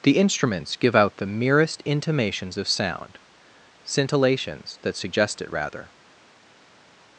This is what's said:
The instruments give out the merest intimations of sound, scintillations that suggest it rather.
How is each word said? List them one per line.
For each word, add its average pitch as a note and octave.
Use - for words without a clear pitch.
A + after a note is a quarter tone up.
The C#3+
instruments B2
give A#2+
out G#2
the G2+
merest C3
intimations C#3
of G2
sound, -
scintillations C3+
that G2
suggest -
it D#2+
rather. D2+